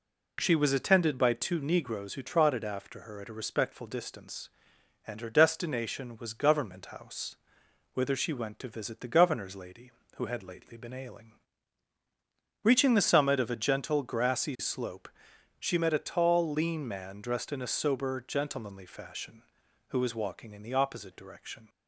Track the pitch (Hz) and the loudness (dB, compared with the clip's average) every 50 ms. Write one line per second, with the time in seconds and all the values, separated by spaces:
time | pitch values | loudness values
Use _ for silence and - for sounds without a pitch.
0 | _ _ _ _ _ _ _ - - - 165 151 147 139 139 131 - - 196 185 | _ _ _ _ _ _ _ -4 2 4 4 4 4 2 2 0 4 6 4 6
1 | 170 160 139 123 131 123 120 - - - 175 160 139 143 175 180 135 - 113 101 | 6 2 2 4 4 4 4 2 -2 -2 -2 -2 0 2 2 2 2 0 -6 -4
2 | 101 98 - 139 120 - - 170 156 151 131 113 110 104 101 98 - - - 107 | -4 -6 -8 -8 -10 0 2 4 4 4 4 2 -2 -4 -4 -6 -8 -10 -16 -14
3 | - - 107 101 101 104 110 110 110 - - 151 131 - - - 120 110 120 123 | -12 -10 -10 -10 -10 -10 -8 -8 -8 -2 0 0 0 0 -2 -12 -8 -6 -6 -6
4 | - - - 104 98 95 - - - - _ _ _ _ _ _ _ _ _ _ | -6 -8 -14 -14 -14 -14 -14 -14 -14 -16 _ _ _ _ _ _ _ _ _ _
5 | _ - 104 110 120 113 113 147 160 156 - - 175 156 143 117 117 110 - - | _ -10 -8 -8 -8 2 6 6 6 6 6 -4 -4 -2 -2 -2 -2 -4 -6 -8
6 | 131 120 117 113 120 110 113 _ - 147 156 151 127 95 92 95 - - - - | -10 -10 -10 -10 -10 -10 -6 _ 4 4 4 4 0 -6 -10 -14 -14 -14 -14 -14
7 | 123 120 - - - - - _ _ _ _ _ _ _ _ _ _ _ _ 131 | -14 -14 -12 -10 -10 -10 -12 _ _ _ _ _ _ _ _ _ _ _ _ -2
8 | 127 127 139 131 - - 147 120 117 107 107 _ - 117 - 117 101 - 117 _ | 0 0 0 -2 -2 -4 -2 -4 -6 -8 -8 _ -12 -10 -8 -8 -8 -8 -10 _
9 | - 120 117 160 175 170 160 117 101 95 98 98 90 90 92 - 123 - _ _ | -10 2 6 6 6 6 6 -4 -4 -8 -10 -12 -12 -12 -14 -18 -20 -20 _ _
10 | _ _ - - 123 101 120 117 101 92 92 - - - 120 113 117 117 127 131 | _ _ -6 -6 -4 -4 -4 -6 -8 -10 -14 -14 -14 -16 -14 -14 -12 -10 -10 -10
11 | 135 120 98 98 113 113 110 _ _ _ _ _ _ _ _ _ _ _ _ _ | -10 -12 -14 -16 -18 -20 _ _ _ _ _ _ _ _ _ _ _ _ _ _
12 | _ _ _ _ _ _ _ _ _ _ _ _ _ 214 254 247 - 262 240 214 | _ _ _ _ _ _ _ _ _ _ _ _ _ 4 6 6 6 6 6 4
13 | - - - 156 139 139 139 131 120 107 120 110 - - 135 139 131 - 156 147 | 4 6 6 6 6 6 4 2 2 -2 -2 -2 2 0 0 0 0 0 -2 -2
14 | 131 120 - 113 120 127 127 - - - 131 - - - - - 120 101 90 98 | 0 -2 -2 0 0 0 0 0 -4 -4 -6 -4 -6 -6 -4 -4 -6 -6 -6 -10
15 | _ - _ _ - - - _ _ _ _ _ - - 185 165 165 165 156 143 | _ -18 _ _ -20 -20 -20 _ _ _ _ _ -4 0 2 2 4 4 2 0
16 | - - - 175 170 170 170 175 170 160 147 147 165 165 165 156 147 120 101 95 | -2 -2 0 4 4 6 6 4 4 2 0 0 0 0 -2 -2 -4 -4 -6 -6
17 | 92 95 98 101 104 120 120 120 - - 143 135 127 117 - - - 147 139 127 | -8 -10 -12 -8 -4 -2 -2 -2 -2 -4 -6 -6 -4 -4 -4 0 0 0 0 0
18 | 139 131 131 127 123 - - 143 147 143 - 131 110 101 98 98 95 - - - | 0 -4 -4 -4 -6 -2 -2 -2 -2 -2 -6 -8 -8 -8 -10 -12 -14 -14 -12 -12
19 | 95 90 90 - - - 113 113 _ _ _ _ _ _ _ _ _ _ - 127 | -12 -10 -10 -12 -12 -12 -14 -20 _ _ _ _ _ _ _ _ _ _ -2 -2
20 | 127 120 107 117 107 95 98 - - 110 104 104 104 113 127 131 135 - - 113 | -2 0 -2 -2 -4 -4 -4 -8 -14 -14 -14 -12 -8 -2 2 2 2 0 -2 -12
21 | 104 95 - - 95 98 95 - _ - - 117 113 104 _ _ _ | -12 -14 -14 -14 -16 -16 -16 -14 _ -14 -14 -14 -16 -20 _ _ _